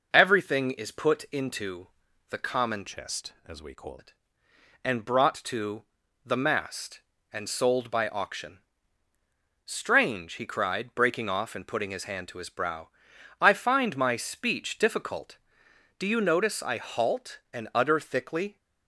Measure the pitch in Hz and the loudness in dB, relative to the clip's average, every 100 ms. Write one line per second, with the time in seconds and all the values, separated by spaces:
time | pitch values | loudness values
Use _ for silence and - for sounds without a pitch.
0 | _ 143 185 196 - 135 131 131 107 - | _ 6 8 6 4 0 0 -4 -10 0
1 | 151 151 - 143 131 - 101 90 92 _ | 0 0 -2 -4 -4 -4 -6 -6 -14 _
2 | _ _ _ 127 - 131 120 107 95 - | _ _ _ -8 -2 0 0 -2 -8 -12
3 | 123 - - _ - 80 76 67 - 65 | -8 -8 -10 _ -16 -14 -14 -14 -14 -14
4 | - _ _ _ _ _ _ _ 131 120 | -20 _ _ _ _ _ _ _ -4 -2
5 | 104 127 143 - - 120 104 107 _ _ | 2 6 6 4 -6 -2 -2 -6 _ _
6 | _ _ 120 123 147 123 80 - - - | _ _ -4 0 2 0 -2 -12 -12 -16
7 | _ _ _ 110 104 - 127 127 117 113 | _ _ _ -10 -8 0 2 2 0 -2
8 | 107 101 92 - 76 - _ _ _ _ | -2 -2 -6 -8 -12 -18 _ _ _ _
9 | _ _ _ _ _ _ - - - 277 | _ _ _ _ _ _ -10 -8 2 4
10 | 220 101 82 - 113 - 98 98 123 - | 4 -2 -8 -10 -6 -2 0 0 -4 0
11 | 123 120 107 95 113 101 - 113 101 95 | 0 2 -2 -2 -4 -8 -6 -4 -4 -6
12 | - 95 90 90 87 - 87 82 82 _ | -8 -8 -8 -12 -12 -4 -4 -4 -14 _
13 | _ - - - 180 202 240 269 240 135 | _ -20 -20 4 6 6 2 2 2 2
14 | 127 117 - - 240 123 - - 220 - | 2 2 -4 -4 -4 -2 -6 0 2 2
15 | - 87 - - _ _ _ _ _ _ | -6 -8 -10 -20 _ _ _ _ _ _
16 | 190 233 190 165 208 - 107 120 - - | 0 2 4 4 2 -2 -4 -4 -4 0
17 | 117 247 - - _ 123 110 117 135 156 | 2 0 -6 -18 _ -10 -2 2 4 2
18 | - 131 - 160 202 _ _ _ | 2 -4 -2 -4 -4 _ _ _